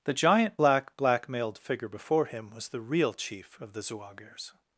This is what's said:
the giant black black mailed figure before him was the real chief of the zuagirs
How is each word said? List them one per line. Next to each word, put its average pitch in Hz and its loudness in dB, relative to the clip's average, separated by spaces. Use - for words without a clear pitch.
the 139 0
giant 208 4
black 139 4
black 123 2
mailed 117 -4
figure 117 -6
before 147 0
him 110 -12
was 113 -14
the 120 -8
real 127 0
chief - -12
of 107 -14
the 107 -6
zuagirs 104 -12